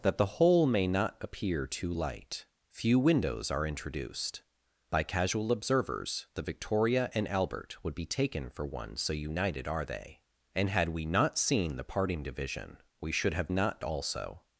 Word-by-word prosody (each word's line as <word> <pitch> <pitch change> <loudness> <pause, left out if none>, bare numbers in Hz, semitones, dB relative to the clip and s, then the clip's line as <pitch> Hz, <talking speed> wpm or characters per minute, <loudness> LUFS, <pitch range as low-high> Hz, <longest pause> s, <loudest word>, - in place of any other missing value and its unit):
That 95 - +3
the 105 0 +1
whole 170 -1 +8
may 105 -9 +3
not 95 +3 +1
appear 85 -10 -3
too 90 -1 -3
light, 80 -6 -5 0.2
few 120 +2 +3
windows 150 - +3
are 75 +3 0
introduced. 75 -1 -4 0.5
By - - +2
casual 105 +6 0
observers 125 +3 0
the - - -5
Victoria 115 +4 +1
and 105 -2 0
Albert 95 -2 -2
would - - -4
be 85 -1 -6
taken 135 - -1
for 75 - -6
one 70 - -8
so - - +1
united 75 -1 -2
are - - -2
they; - - -10 0.3
and 95 +1 +2
had 85 -4 +3
we 80 -1 -4
not 80 - +3
seen 80 -6 +4
the 65 - -7
parting 90 -6 -2
division, 70 +1 -7 0.2
we 80 - -5
should 75 - +2
have - - -2
not 95 +3 +1
also. 80 -3 -3
95 Hz, 170 wpm, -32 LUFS, 80-110 Hz, 0.5 s, whole